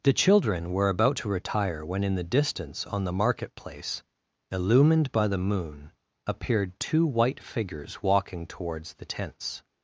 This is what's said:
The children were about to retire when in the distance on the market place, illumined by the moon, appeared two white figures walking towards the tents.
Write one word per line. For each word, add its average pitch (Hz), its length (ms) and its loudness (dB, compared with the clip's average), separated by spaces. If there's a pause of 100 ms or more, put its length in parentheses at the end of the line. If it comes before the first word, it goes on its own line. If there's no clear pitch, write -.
The 139 100 4
children 107 580 2
were 98 180 4
about 110 280 2
to - 120 -6
retire 92 560 -2
when 92 200 -2
in 98 100 0
the 90 100 -2
distance 90 640 -2
on 98 180 -2
the 90 80 -2
market 107 420 0
place, - 480 -12 (480)
illumined 131 640 4
by 107 160 2
the 98 80 0
moon, 85 560 -4 (340)
appeared 101 540 -2
two 165 260 0
white 120 320 0
figures 85 640 -8
walking 95 440 0
towards 80 480 -8
the - 100 -14
tents. - 580 -10 (220)